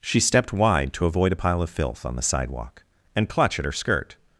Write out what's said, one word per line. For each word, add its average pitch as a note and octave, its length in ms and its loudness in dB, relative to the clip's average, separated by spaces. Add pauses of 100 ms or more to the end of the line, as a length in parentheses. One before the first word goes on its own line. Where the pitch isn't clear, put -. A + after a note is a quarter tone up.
She - 180 0
stepped - 320 2
wide F#2+ 420 2
to - 120 -2
avoid F2+ 260 2
a F2+ 40 0
pile F2 280 -2
of E2 80 -2
filth B1+ 360 -4
on B1 100 -4
the B1 60 -6
sidewalk, B1+ 640 -4 (320)
and G#2+ 140 2
clutch - 320 0
at C#2 60 -4
her C#2+ 80 -2
skirt. - 440 -4 (240)